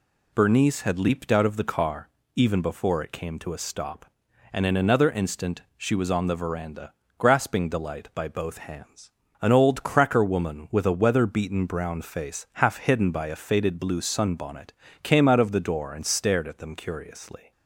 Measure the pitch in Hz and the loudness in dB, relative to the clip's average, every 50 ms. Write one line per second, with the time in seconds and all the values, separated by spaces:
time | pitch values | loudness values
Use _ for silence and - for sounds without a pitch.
0 | _ _ _ _ _ _ _ - 104 104 110 131 139 143 139 - - 110 87 90 | _ _ _ _ _ _ _ 4 4 6 6 6 4 4 2 0 -2 -2 0 2
1 | 95 98 - - - - 117 104 107 107 104 107 104 - - - 82 78 76 71 | 2 0 0 0 0 2 4 4 4 2 0 -2 -4 -4 -2 -2 -2 -2 -4 -8
2 | - _ _ _ _ _ _ - 123 110 101 92 82 85 - - - 98 87 78 | -14 _ _ _ _ _ _ 2 2 2 2 0 0 -2 -4 -2 -2 0 0 0
3 | 78 - - - 87 85 80 78 - 90 82 78 - - - - 73 71 76 - | -4 -8 -12 -10 -10 -10 -10 -8 -8 -8 -8 -8 -10 -10 -8 -8 -8 -8 -10 -14
4 | - _ _ _ _ _ _ _ _ _ - 95 95 92 92 95 92 98 123 131 | -20 _ _ _ _ _ _ _ _ _ -4 -2 0 0 0 2 2 2 4 4
5 | 147 156 - 104 98 90 - - 95 87 87 - _ _ _ _ - - 110 95 | 2 2 2 -2 -4 -4 -4 -6 -6 -6 -6 -8 _ _ _ _ -4 -4 -2 -2
6 | 92 90 92 87 90 90 87 82 87 82 82 82 80 78 76 73 71 - _ _ | 0 0 0 0 0 0 -2 -2 -4 -6 -6 -6 -8 -12 -12 -14 -16 -18 _ _
7 | _ _ _ _ - 120 135 139 - - - 98 87 80 80 82 80 76 73 71 | _ _ _ _ 4 4 6 4 2 -2 -2 -2 -2 -2 -2 -4 -4 -6 -10 -10
8 | - - _ - 82 76 - 82 80 82 - - - - 78 71 - _ _ - | -14 -10 _ -8 -8 -6 -6 -6 -8 -8 -8 -12 -14 -14 -14 -14 -16 _ _ -20
9 | - _ _ _ _ _ _ _ - 104 120 131 135 135 135 - _ - - 143 | -20 _ _ _ _ _ _ _ 2 4 6 6 6 4 2 -2 _ 2 4 4
10 | 139 - - 120 107 95 92 90 87 80 76 73 76 - - 104 95 98 87 87 | 4 4 4 2 2 2 0 0 0 -2 -6 -10 -12 -2 -2 0 2 2 2 4
11 | 104 117 120 131 120 101 - 110 104 92 98 95 92 87 92 87 87 87 82 82 | 2 4 4 4 2 2 0 -2 -2 -2 -2 -2 -2 -2 -2 -4 -4 -4 -6 -6
12 | 80 - - 87 76 71 - - - _ _ - 131 113 - - - - 131 113 | -8 -8 -8 -8 -8 -8 -10 -14 -14 _ _ 0 0 0 0 -2 0 0 2 2
13 | 101 90 82 80 78 78 78 - - - 107 104 101 98 87 85 92 92 90 85 | 2 0 0 -2 -6 -6 -8 -10 -4 -2 -2 0 0 0 -2 -2 -4 -2 -2 -2
14 | - - - - 107 98 87 80 76 69 73 69 69 - _ _ _ - - _ | -4 -4 -2 -2 -2 -2 -2 -4 -8 -12 -12 -14 -18 -20 _ _ _ -20 -20 _
15 | - - 151 151 147 135 127 120 117 104 101 98 85 - 85 76 73 69 71 80 | 0 2 4 6 6 6 6 4 4 2 0 -2 -2 -2 -4 -4 -6 -8 -10 -10
16 | 76 - - - - 107 95 87 76 78 76 _ - 80 78 - - 92 82 73 | -6 -4 -4 -2 0 0 0 0 -2 -6 -12 _ -14 -14 -14 -10 -8 -8 -8 -8
17 | - - - - - - - - _ _ _ _ _ | -10 -14 -18 -18 -18 -18 -18 -20 _ _ _ _ _